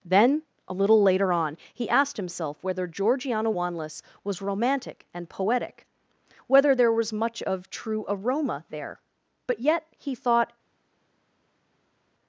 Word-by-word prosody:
Then, 225 - +5 0.2
a - - -6
little 200 +3 +5
later 190 -1 +4
on, 160 -3 -1 0.2
he 240 - -5
asked 285 0 +3
himself 170 -6 -5
whether 185 -1 -3
Georgiana 225 - 0
Wanless 175 -6 -3 0.2
was 200 -1 -4
romantic 235 +8 -2
and 175 -1 -9
poetic, 225 +6 -2 0.6
whether 275 0 +7
there 240 -2 +5
was 225 -1 0
much 230 +2 -2
of 190 -1 -4
true 215 -1 -5
aroma 250 +9 -2
there. - - -9 0.5
But 250 -3 -1
yet 315 +5 +1
he 275 -3 -5
thought 235 -1 +2
215 Hz, 130 wpm, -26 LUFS, 185-250 Hz, 0.6 s, whether